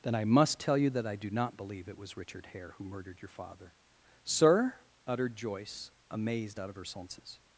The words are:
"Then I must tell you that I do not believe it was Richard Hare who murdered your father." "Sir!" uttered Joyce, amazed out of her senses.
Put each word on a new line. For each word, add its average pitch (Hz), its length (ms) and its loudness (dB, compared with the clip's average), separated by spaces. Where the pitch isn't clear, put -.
"Then 120 120 0
I 107 100 0
must 131 340 6
tell 143 180 2
you 143 140 4
that 123 140 -2
I 107 100 -4
do 101 140 -6
not 117 280 -2
believe 98 300 -10
it 98 100 -12
was 98 200 -14
Richard 92 300 -12
Hare 90 300 -12
who 98 60 -10
murdered 95 380 -10
your 98 80 -14
father." 90 440 -14
"Sir!" 202 520 6
uttered 123 300 -2
Joyce, 104 560 -8
amazed 110 500 -4
out 98 120 -6
of 98 60 -12
her 95 100 -12
senses. - 540 -14